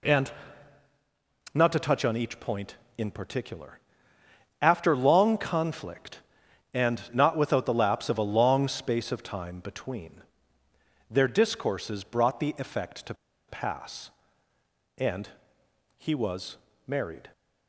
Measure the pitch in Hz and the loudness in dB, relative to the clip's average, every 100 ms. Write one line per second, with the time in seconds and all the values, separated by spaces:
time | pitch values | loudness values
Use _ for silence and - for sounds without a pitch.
0 | 147 147 135 - - - - _ _ _ | 4 2 0 -8 -20 -20 -20 _ _ _
1 | _ _ _ _ - 143 165 - 135 139 | _ _ _ _ -6 4 4 4 0 2
2 | 123 113 117 - - 101 98 - _ - | 2 0 -6 -6 -6 -6 -8 -14 _ -6
3 | 107 - 95 127 - 85 69 - _ _ | -6 -6 -6 -6 -6 -14 -14 -20 _ _
4 | _ _ _ _ _ _ 151 175 175 135 | _ _ _ _ _ _ 4 4 2 4
5 | 135 175 220 220 - 165 160 151 90 85 | 6 6 6 2 0 -2 -2 -6 -10 -12
6 | - - _ _ _ _ _ 127 120 113 | -16 -20 _ _ _ _ _ 0 0 -2
7 | - 120 147 156 143 135 127 117 104 107 | -4 4 4 4 2 2 2 2 2 2
8 | - 110 104 107 123 135 135 - - 117 | -2 -2 2 4 4 4 0 -4 -2 -2
9 | - 120 - 98 87 90 101 - - 123 | -2 -8 -6 -8 -8 -10 -12 -10 -10 -10
10 | 80 - - _ _ _ _ _ _ _ | -12 -20 -20 _ _ _ _ _ _ _
11 | _ 117 131 113 - - 120 95 - 104 | _ 2 4 4 2 2 -2 -2 -6 -8
12 | - 120 120 - 147 - 131 110 90 - | -4 2 2 2 -6 -4 -6 -6 -6 -12
13 | - 107 _ _ _ - 117 71 62 - | -14 -14 _ _ _ -6 -6 -6 -12 -16
14 | - _ _ _ _ _ _ _ _ - | -18 _ _ _ _ _ _ _ _ -4
15 | 131 92 104 - _ _ _ _ _ _ | -2 -2 -10 -16 _ _ _ _ _ _
16 | - 147 107 92 - - _ _ - 139 | -4 -2 -2 -4 -10 -16 _ _ -6 -6
17 | 95 80 - _ _ _ | -6 -10 -18 _ _ _